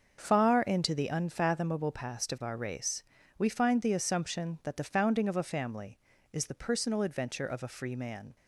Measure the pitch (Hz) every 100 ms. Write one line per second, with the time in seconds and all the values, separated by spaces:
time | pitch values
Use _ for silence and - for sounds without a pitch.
0 | _ - - 208 220 240 - 185 170 147
1 | 143 160 175 - 165 165 170 160 151 -
2 | 123 117 - 131 120 117 113 80 - -
3 | _ _ - - 214 - 240 240 220 185
4 | - 180 165 - 170 165 - - 147 196
5 | 214 226 208 180 - 156 123 107 101 -
6 | _ _ _ 151 - 139 - 233 247 214
7 | 196 143 123 - 139 123 123 - 127 123
8 | 120 104 107 -